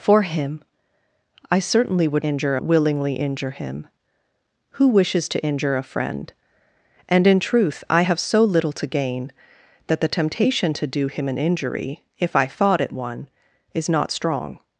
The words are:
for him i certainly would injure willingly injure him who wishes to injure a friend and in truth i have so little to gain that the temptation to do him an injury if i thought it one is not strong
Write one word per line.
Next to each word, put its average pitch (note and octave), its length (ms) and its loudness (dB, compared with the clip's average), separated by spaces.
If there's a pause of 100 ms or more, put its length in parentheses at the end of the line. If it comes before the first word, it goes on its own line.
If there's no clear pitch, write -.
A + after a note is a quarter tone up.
for G#3 220 6
him D#3 400 -4 (880)
i G3+ 80 4
certainly F#3 480 2
would D3 180 0
injure C#3+ 340 0
willingly D3+ 540 2
injure C#3 380 -4
him C#3 340 -10 (880)
who C4+ 160 2
wishes F#3 400 2
to - 180 -4
injure C#3+ 300 -2
a C3 80 -4
friend C3+ 500 -8 (720)
and F3+ 200 4
in F#3+ 100 6
truth F#3 500 0
i E3+ 140 2
have F3 180 0
so - 240 2
little E3 300 2
to - 140 -6
gain C3 440 -4 (580)
that D#3+ 120 0
the D#3+ 80 0
temptation F3 640 0
to D3 140 -4
do C#3 220 -2
him C#3 200 -4
an C3 80 -2
injury D3 680 -2 (160)
if - 160 -4
i C3+ 120 2
thought F#3+ 340 0
it - 140 -2
one B2 340 -8 (460)
is D#3+ 160 -4
not D#3+ 200 0
strong - 480 -4 (220)